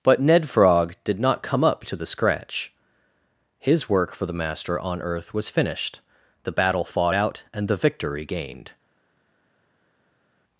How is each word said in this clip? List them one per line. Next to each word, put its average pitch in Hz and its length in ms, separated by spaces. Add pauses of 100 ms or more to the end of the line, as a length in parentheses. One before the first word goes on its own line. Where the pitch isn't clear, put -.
But 123 160
Ned 156 300
Frog 87 540
did 98 160
not 131 240
"come 135 200
up - 220
to - 100
the 82 120
scratch." - 680 (840)
His - 280
work 92 280
for - 100
the 85 80
Master 82 460
on 90 220
earth 85 320
was 107 160
finished - 520 (420)
the 95 80
battle 92 320
fought 87 320
out 101 400
and 104 160
the 101 100
victory 78 460
gained. 71 500 (1900)